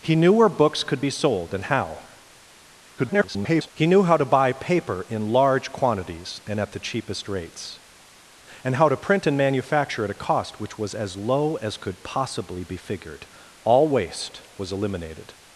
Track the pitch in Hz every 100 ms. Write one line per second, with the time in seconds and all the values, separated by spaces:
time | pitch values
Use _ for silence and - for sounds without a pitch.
0 | - 160 170 220 220 151 151 - - 139
1 | 139 - 151 101 85 98 98 135 87 78
2 | - - - - - - - - - -
3 | 127 202 202 202 - 160 - - 160 190
4 | 180 160 131 139 131 127 - 180 - 92
5 | - 110 107 123 139 131 - - 131 104
6 | 87 82 90 - - 107 101 98 - 117
7 | - 98 - 95 85 - - - - -
8 | - - - - - - 131 127 156 131
9 | - 196 170 139 139 131 - 151 139 -
10 | 101 98 - 147 92 - 107 - 104 104
11 | 104 95 107 135 151 160 110 - - 90
12 | - 135 131 - 98 90 90 92 - 98
13 | 82 71 - - - - 110 123 156 135
14 | 82 - - - - - 95 98 104 95
15 | 82 80 85 - -